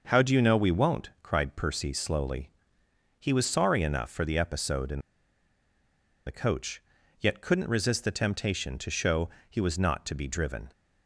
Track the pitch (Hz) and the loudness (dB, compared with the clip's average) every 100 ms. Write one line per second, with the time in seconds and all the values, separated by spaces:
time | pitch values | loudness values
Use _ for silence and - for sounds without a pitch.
0 | - 123 131 135 117 110 101 87 156 156 | 4 2 4 4 6 6 4 4 2 0
1 | - _ - 82 69 - 78 - 71 69 | -8 _ -2 0 0 -2 -4 -4 -6 -6
2 | - 80 67 65 67 _ _ _ _ _ | -2 -2 -2 -6 -8 _ _ _ _ _
3 | _ _ - 127 123 - 190 170 78 69 | _ _ 0 0 2 2 2 2 0 -2
4 | 55 - 78 78 85 73 - 69 65 71 | -4 -4 -2 0 0 -4 -4 -4 -4 -6
5 | - _ _ _ _ _ _ _ _ _ | -10 _ _ _ _ _ _ _ _ _
6 | _ _ - - 120 80 - - _ _ | _ _ -12 -4 -2 -2 -6 -12 _ _
7 | _ _ 104 - - 180 - 113 120 117 | _ _ -2 -2 0 0 2 0 0 -2
8 | 107 - 107 101 110 92 - 64 - - | -4 -2 -2 0 -2 -4 -6 -6 -6 -2
9 | 95 82 82 - _ - 90 76 90 71 | 2 2 -2 -8 _ -2 -2 2 0 0
10 | - 71 71 87 76 64 - _ _ _ | -6 -6 -6 -2 -4 -4 -12 _ _ _